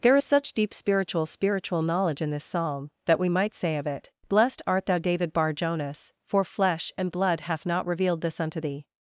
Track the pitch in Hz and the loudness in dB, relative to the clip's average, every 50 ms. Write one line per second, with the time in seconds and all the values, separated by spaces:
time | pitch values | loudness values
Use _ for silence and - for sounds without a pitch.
0 | - 240 269 277 - - 285 285 285 - - 226 214 202 - - - 208 196 196 | 6 6 6 6 4 4 2 2 2 0 0 0 0 0 -2 -4 0 0 2 2
1 | 190 - - 165 160 156 - _ 196 196 208 190 - - 190 165 160 165 165 185 | 0 0 0 -2 -2 -2 -2 _ 0 0 0 -2 -2 -2 -2 0 0 0 0 0
2 | 196 170 147 - 160 151 147 147 - - - 175 165 156 143 139 139 147 _ _ | 0 0 0 -2 -2 -2 -2 -4 -6 -4 -4 -4 -2 -2 -4 -6 -8 -12 _ _
3 | _ - 165 151 185 180 175 180 196 214 - - - 165 156 147 143 151 139 147 | _ 2 2 4 4 2 2 2 0 -2 -4 -4 -4 -2 -2 -2 -2 -4 -6 -6
4 | - - _ _ _ _ 196 208 233 262 - - - - 185 190 - - 180 175 | -10 -16 _ _ _ _ 4 4 4 4 0 -6 -2 -2 -2 0 0 0 0 0
5 | 160 180 175 165 180 160 _ 170 156 156 151 - 175 165 170 160 147 139 143 - | 2 0 0 0 -2 0 _ 0 0 0 0 -2 -2 -2 -2 -2 -4 -6 -8 -10
6 | - - _ _ _ _ - 196 190 - - - 196 185 165 156 - - _ - | -14 -16 _ _ _ _ 0 0 0 0 0 0 2 2 2 0 -4 -6 _ -4
7 | 185 185 - 180 190 190 170 160 - 170 165 156 - 170 170 180 - 170 175 165 | -4 -2 0 0 0 0 0 -2 -2 -4 -6 -4 -2 -2 -2 -2 -2 -2 0 0
8 | 185 180 175 165 160 165 - - 165 160 - 165 156 147 139 147 - _ _ _ | 2 0 0 0 -2 -4 -2 -2 -4 -4 -4 -4 -6 -4 -6 -8 -12 _ _ _